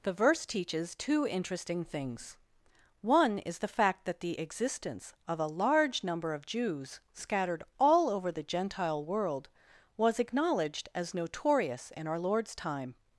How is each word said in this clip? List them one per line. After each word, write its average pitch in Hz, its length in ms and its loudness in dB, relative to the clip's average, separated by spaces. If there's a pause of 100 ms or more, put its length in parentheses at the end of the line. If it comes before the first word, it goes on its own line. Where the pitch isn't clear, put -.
The 190 100 -2
verse 240 340 4
teaches 170 480 -4
two 294 320 0
interesting 175 560 -4
things. 135 540 -6 (640)
One 247 360 6
is - 220 -4
the - 160 -4
fact 196 300 4
that 180 140 -4
the 175 200 -4
existence 160 760 -6 (140)
of 165 140 -2
a 156 120 -2
large 262 520 2
number 170 280 -2
of 147 120 -6
Jews 185 560 -4 (120)
scattered 180 520 -2 (120)
all 311 320 6
over 185 220 0
the 156 200 -6
Gentile 175 520 -2
world 165 460 -2 (480)
was 220 200 4
acknowledged 240 760 0
as 175 180 -4
notorious 175 840 0
in 160 100 -6
our 160 120 -2
Lord's 208 360 0
time. 139 400 -4 (240)